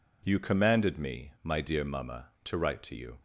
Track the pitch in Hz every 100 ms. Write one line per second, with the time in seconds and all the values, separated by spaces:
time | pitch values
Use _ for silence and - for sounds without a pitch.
0 | _ _ - 95 - 95 107 113 104 76
1 | 69 60 67 - 82 78 76 76 71 69
2 | 62 60 - _ - 87 80 69 - 57
3 | 62 58